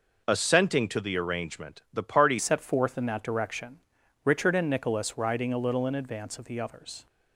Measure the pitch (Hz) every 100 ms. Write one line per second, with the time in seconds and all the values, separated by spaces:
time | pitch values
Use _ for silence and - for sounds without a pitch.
0 | _ _ - 104 - 165 190 143 110 117
1 | 101 92 87 87 82 - 76 - _ 113
2 | 98 147 147 120 - 151 - 135 127 -
3 | 120 107 - 113 107 - 120 139 _ _
4 | _ _ - 147 185 180 160 131 127 107
5 | 104 - 113 117 123 123 123 127 131 139
6 | 127 110 107 - 113 117 113 - - -
7 | _ _ _